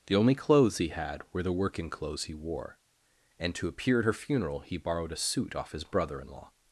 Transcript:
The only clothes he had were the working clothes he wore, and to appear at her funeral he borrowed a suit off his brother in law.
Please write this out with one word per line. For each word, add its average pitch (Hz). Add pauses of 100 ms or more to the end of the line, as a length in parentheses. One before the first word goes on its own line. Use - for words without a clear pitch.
The 98
only 117
clothes 135
he 85
had 76 (100)
were 90
the 90
working 90
clothes 76
he 80
wore, 76 (640)
and 87
to -
appear 123
at 110
her 110
funeral 85
he -
borrowed 85
a 80
suit -
off -
his 78
brother 73
in 65
law. 67 (200)